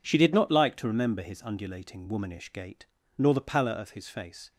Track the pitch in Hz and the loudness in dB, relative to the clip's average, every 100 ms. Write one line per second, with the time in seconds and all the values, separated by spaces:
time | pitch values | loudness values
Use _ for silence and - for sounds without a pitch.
0 | - 151 160 190 - 151 139 - 113 113 | 2 4 6 6 4 4 4 0 -2 0
1 | 123 98 - 95 117 101 98 92 92 92 | 0 -2 -6 -10 -8 -8 -8 -10 -14 -14
2 | 92 107 95 85 - 101 92 - - _ | -6 -6 -6 -10 -12 -12 -14 -16 -20 _
3 | _ - 139 135 - 147 123 107 104 104 | _ 2 4 4 2 0 0 -4 -10 -14
4 | - - 87 - - | -12 -12 -12 -16 -20